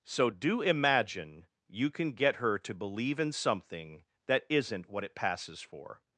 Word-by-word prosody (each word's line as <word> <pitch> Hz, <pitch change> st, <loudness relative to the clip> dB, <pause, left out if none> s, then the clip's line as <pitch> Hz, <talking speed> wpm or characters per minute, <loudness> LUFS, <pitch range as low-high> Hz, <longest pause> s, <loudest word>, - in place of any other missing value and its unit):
So 120 Hz, -, +2 dB
do 115 Hz, -, 0 dB
imagine 105 Hz, -, +2 dB, 0.2 s
you 135 Hz, +9 st, -1 dB
can 155 Hz, -1 st, -3 dB
get 140 Hz, +3 st, +3 dB
her 115 Hz, -4 st, +1 dB
to -, -, -9 dB
believe 110 Hz, -, -4 dB
in 150 Hz, -1 st, 0 dB
something 85 Hz, -, -3 dB, 0.2 s
that 130 Hz, -, +2 dB
isn't 140 Hz, -11 st, 0 dB
what 100 Hz, 0 st, -5 dB
it 100 Hz, -, -10 dB
passes -, -, -4 dB
for." -, -, -15 dB
120 Hz, 165 wpm, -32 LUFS, 95-145 Hz, 0.2 s, get